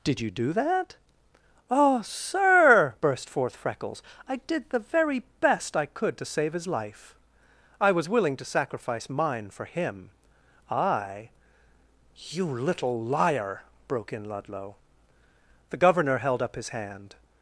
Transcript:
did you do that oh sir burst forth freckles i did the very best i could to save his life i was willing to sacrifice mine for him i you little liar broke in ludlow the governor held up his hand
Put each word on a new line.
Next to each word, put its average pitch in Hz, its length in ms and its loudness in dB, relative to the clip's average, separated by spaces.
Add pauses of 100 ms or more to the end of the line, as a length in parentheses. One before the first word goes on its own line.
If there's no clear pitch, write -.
did 139 160 0
you 113 120 -6
do 120 220 -4
that 339 420 -2 (720)
oh 269 320 4
sir 311 1000 6
burst 143 280 0
forth 127 280 -4
freckles 107 460 -6 (260)
i 262 80 -6
did 277 340 -6
the 247 80 -2
very 294 460 0 (160)
best - 360 2
i 151 100 0
could 160 320 -4
to 143 60 -8
save 156 280 -2
his 170 140 -6
life 110 480 -8 (680)
i 202 120 6
was 165 160 0
willing 180 300 2
to 131 60 -14
sacrifice 131 680 -4
mine 131 400 -4
for - 140 -12
him 101 460 -6 (600)
i 113 600 -2 (840)
you 175 320 -6
little 127 560 -2
liar 123 640 0 (220)
broke 117 260 -4
in 107 160 -10
ludlow 101 480 -12 (920)
the - 60 -8
governor 156 420 4
held 127 240 0
up 117 140 -6
his 123 140 -10
hand 101 460 -12 (260)